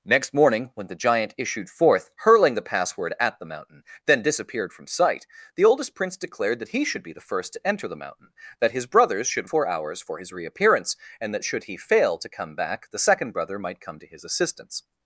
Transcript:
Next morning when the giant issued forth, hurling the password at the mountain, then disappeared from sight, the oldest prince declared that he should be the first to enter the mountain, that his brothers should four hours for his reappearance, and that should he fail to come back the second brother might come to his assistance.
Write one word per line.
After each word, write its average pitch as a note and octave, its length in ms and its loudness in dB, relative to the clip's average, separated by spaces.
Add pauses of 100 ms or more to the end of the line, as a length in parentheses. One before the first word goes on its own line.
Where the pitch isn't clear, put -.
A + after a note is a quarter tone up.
Next C3 300 0
morning C3 400 4
when G2 140 -10
the - 80 -10
giant A#2 420 0
issued G#2+ 320 -6
forth, C3 480 4
hurling G3+ 380 6
the G#2 80 -2
password F2+ 560 -4
at A#2 180 0
the - 80 -16
mountain, D#2+ 380 -16 (240)
then C3 160 4
disappeared A2 500 -4
from C#2+ 140 -20
sight, D#3 400 0 (280)
the F3+ 100 4
oldest C4 280 4
prince F#3 240 -6
declared F3 400 -4
that - 120 -10
he C4 140 -2
should - 200 -6
be D#2+ 100 -14
the - 80 -18
first - 320 -6
to - 140 -6
enter G#3 200 -4
the E2+ 80 -8
mountain, C#2+ 340 -16 (320)
that A2+ 100 4
his B2 160 -6
brothers C3 400 2
should - 180 -4
four D3+ 240 -2
hours D#2+ 320 -6
for - 180 -10
his F#2 140 -14
reappearance, F#2 640 0 (240)
and G#2+ 140 -6
that G#2 100 -4
should - 200 -6
he G2 120 -12
fail C#3 400 2
to - 140 -14
come D#2+ 260 -10
back E2+ 360 -6
the G#2 60 -8
second D3 340 0
brother F2 260 -4
might F#2 240 -10
come D#2+ 160 -14
to - 100 -20
his D#2 160 -20
assistance. - 600 -6 (220)